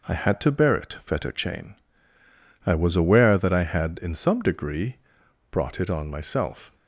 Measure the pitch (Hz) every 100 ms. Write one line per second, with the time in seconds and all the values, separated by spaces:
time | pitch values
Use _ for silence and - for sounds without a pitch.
0 | - 85 107 101 151 143 151 90 - -
1 | - 78 64 - 90 - - - _ _
2 | _ _ _ _ _ _ - 82 85 87
3 | 82 113 117 101 92 90 85 85 82 82
4 | 87 80 - 233 196 82 76 73 113 -
5 | _ _ _ _ _ 90 65 - 90 82
6 | 76 73 - 139 78 - - _